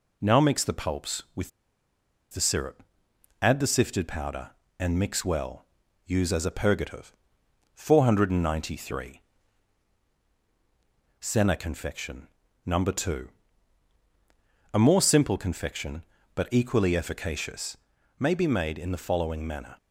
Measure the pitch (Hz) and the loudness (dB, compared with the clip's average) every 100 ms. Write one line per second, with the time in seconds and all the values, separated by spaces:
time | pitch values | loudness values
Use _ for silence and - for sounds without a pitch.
0 | _ _ 104 123 151 127 - 85 - 73 | _ _ 4 4 4 2 -4 -4 -6 -6
1 | - - - - 90 _ _ _ _ _ | -8 -12 -10 -10 -10 _ _ _ _ _
2 | _ _ _ - - 82 67 - - _ | _ _ _ -4 -2 -2 -4 -12 -20 _
3 | _ _ _ _ 110 139 139 - 113 104 | _ _ _ _ 2 2 2 2 0 0
4 | 85 85 71 69 64 _ _ - 90 85 | -4 -6 -8 -8 -14 _ _ -4 0 0
5 | 101 - 92 78 65 64 _ _ _ _ | 0 -2 -2 -2 -4 -10 _ _ _ _
6 | - 90 87 85 87 - 104 98 - - | -2 0 2 0 -2 0 0 0 -2 -10
7 | - _ _ _ _ _ _ - - 156 | -18 _ _ _ _ _ _ -18 4 6
8 | 127 101 101 90 82 78 - 78 - 67 | 6 4 4 2 0 -2 -6 -10 -8 -8
9 | 65 - _ _ _ _ _ _ _ _ | -10 -18 _ _ _ _ _ _ _ _
10 | _ _ _ _ _ _ _ _ _ _ | _ _ _ _ _ _ _ _ _ _
11 | _ _ - 113 101 80 85 76 76 - | _ _ -2 2 2 0 -4 -8 -10 -10
12 | - 65 - _ _ _ - 87 92 95 | -12 -14 -18 _ _ _ -2 0 2 -2
13 | - 69 64 _ _ _ _ _ _ _ | -4 -6 -8 _ _ _ _ _ _ _
14 | _ _ _ _ _ _ _ 104 120 185 | _ _ _ _ _ _ _ 4 6 6
15 | - 151 139 95 95 85 80 - 73 73 | 6 4 4 0 -2 -4 -6 -8 -10 -10
16 | - _ _ - 90 123 120 123 95 85 | -14 _ _ -6 0 0 2 2 2 2
17 | - - - 76 - - - - _ _ | -2 -6 -6 -6 -8 -10 -12 -14 _ _
18 | _ _ 139 180 170 107 80 78 87 87 | _ _ -2 2 2 2 0 -4 -6 -6
19 | - 87 80 80 78 73 60 69 _ | -2 0 0 -4 -6 -8 -12 -20 _